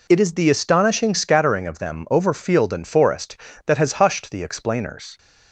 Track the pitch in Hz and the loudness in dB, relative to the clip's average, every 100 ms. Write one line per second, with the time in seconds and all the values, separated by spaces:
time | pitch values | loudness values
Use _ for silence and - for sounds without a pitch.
0 | _ 175 196 165 160 143 - 175 214 214 | _ 2 2 2 0 0 2 2 2 0
1 | 220 190 - 156 151 98 90 80 87 78 | -2 -2 2 2 2 -2 -4 -8 -10 -10
2 | 82 151 180 - - 170 104 90 85 156 | -2 0 0 -4 0 2 2 -4 -2 4
3 | 127 67 - - - - - 147 147 - | 4 2 -10 -16 -20 -10 -2 0 0 2
4 | 196 - - 98 85 - 113 117 87 - | 2 0 -10 -10 -10 -6 -4 -4 -6 -12
5 | - - _ _ _ | -20 -20 _ _ _